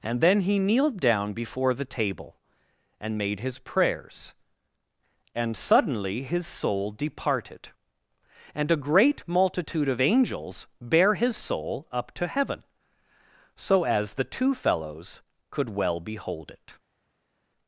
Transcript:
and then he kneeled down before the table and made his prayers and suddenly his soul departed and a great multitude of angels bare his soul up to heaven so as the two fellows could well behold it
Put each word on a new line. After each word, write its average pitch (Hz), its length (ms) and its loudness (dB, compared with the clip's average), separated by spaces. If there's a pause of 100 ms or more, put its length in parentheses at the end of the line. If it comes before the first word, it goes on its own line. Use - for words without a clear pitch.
and 120 160 -2
then 190 220 4
he 196 180 2
kneeled 226 400 2
down 104 340 2
before 127 400 0
the 131 120 -4
table 98 520 -4 (640)
and 110 180 -4
made 101 220 -2
his 123 180 -4
prayers - 760 -2 (1000)
and 117 240 -2
suddenly 123 640 2
his 165 240 -4
soul 101 460 -2
departed - 800 -4 (840)
and 151 160 -2
a 151 160 0
great 202 420 4
multitude 175 640 0
of 123 120 0
angels 127 680 0 (120)
bare 165 360 4
his 226 200 0
soul 90 560 -4
up 123 220 -4
to 175 140 -2
heaven 185 360 -2 (920)
so 185 300 2
as 107 300 0
the 135 80 -2
two 262 300 0
fellows 80 680 -2 (280)
could 131 200 -2
well 92 300 0
behold 87 520 -8
it - 220 -20 (960)